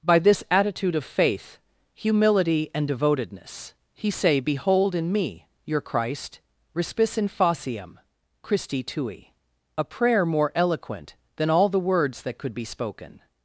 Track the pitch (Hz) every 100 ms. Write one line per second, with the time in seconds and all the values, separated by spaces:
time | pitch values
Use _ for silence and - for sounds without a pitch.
0 | - 170 180 202 - 185 202 - 185 160
1 | - - 156 98 - - _ _ _ -
2 | 214 214 214 208 165 156 156 151 147 123
3 | 147 143 98 92 - - - _ _ _
4 | 214 - 180 143 135 139 - 190 196 175
5 | 165 208 151 82 _ _ - 151 - 123
6 | 117 143 - - _ _ _ 165 175 -
7 | 220 - 202 - 175 165 135 110 87 -
8 | _ _ _ _ - 202 - 135 123 -
9 | 123 92 - _ _ _ _ - 151 -
10 | 240 226 170 156 151 165 180 165 - 98
11 | 73 _ _ - 156 160 196 190 180 185
12 | 139 123 131 - 135 113 113 - 113 -
13 | 82 - _ _